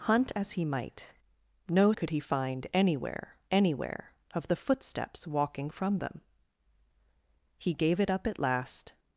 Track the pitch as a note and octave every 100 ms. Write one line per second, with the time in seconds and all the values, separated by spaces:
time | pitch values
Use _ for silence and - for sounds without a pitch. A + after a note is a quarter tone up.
0 | - A3+ B3+ G3+ G3 - D#3+ C3+ - -
1 | - _ _ _ _ _ - F3 G3+ G#3+
2 | E3 D#3 - C#3 C3 C3 - F#3 F#3+ C#3+
3 | A#1+ - - _ _ F#3+ F#3+ C#3+ B1 -
4 | - _ _ E3+ - F3 - C4 - -
5 | A#2 - E3 D3 D3 - C#3+ - F#3+ G3
6 | - - _ _ _ _ _ _ _ _
7 | _ _ _ _ _ _ F#3 D3+ D#3+ F3
8 | G3+ F#3+ A3+ - C3 B2+ B2+ - - _
9 | _